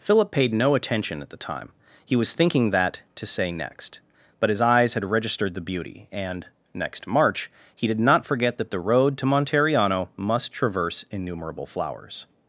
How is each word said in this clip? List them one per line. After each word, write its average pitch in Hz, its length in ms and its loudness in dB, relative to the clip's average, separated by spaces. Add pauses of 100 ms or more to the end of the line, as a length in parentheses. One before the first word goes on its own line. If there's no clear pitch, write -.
Philip 208 300 4
paid 131 200 2
no 120 220 2
attention 107 480 -2
at 71 80 -14
the - 80 -18
time: - 360 -10 (300)
he - 120 0
was 117 180 2
thinking 143 380 2
that 92 320 0 (100)
to - 140 -8
say 92 240 -2
next. - 480 -10 (400)
But 110 100 2
his 104 100 -2
eyes 120 360 4
had 101 100 -2
registered 107 480 -2
the 92 80 -6
beauty, 90 500 -8
and 92 360 -8 (260)
next - 320 -6
March 113 460 0 (240)
he - 100 -4
did 110 140 0
not 139 260 4
forget 120 320 -2
that - 160 -6
the 95 80 -2
road 131 380 2
to 131 80 -4
Monteriano 139 880 2
must 110 380 -2
traverse 92 580 -2
innumerable 85 540 -6
flowers. 65 600 -8 (220)